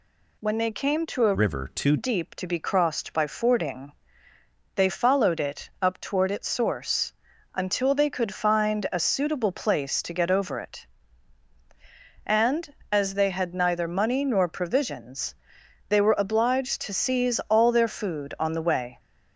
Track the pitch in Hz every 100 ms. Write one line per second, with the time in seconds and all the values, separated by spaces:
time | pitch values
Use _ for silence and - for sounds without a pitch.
0 | _ _ _ _ 208 220 226 214 277 311
1 | 330 - 220 190 - 67 67 - 139 147
2 | 254 208 - - 175 170 - 190 170 -
3 | - - 151 - 233 240 156 120 143 _
4 | _ _ - _ _ _ _ - 190 -
5 | 240 277 208 160 143 - - _ 185 -
6 | - 190 190 202 - - 220 131 - -
7 | - _ _ _ _ - 185 - 262 277
8 | 294 - 220 - 214 214 214 214 202 175
9 | - - 285 285 220 - 226 170 139 -
10 | - 165 175 190 180 123 - - - _
11 | _ - _ - _ - _ - - -
12 | - - - 214 233 302 330 - - 208
13 | 196 196 196 180 180 180 180 175 170 180
14 | 220 262 277 214 180 - 175 247 262 131
15 | 113 - - - _ - - _ _ 208
16 | 208 214 202 220 233 262 254 - - 196
17 | - 254 247 226 - 214 233 233 226 -
18 | 202 156 139 - 160 160 165 143 123 127
19 | _ _ _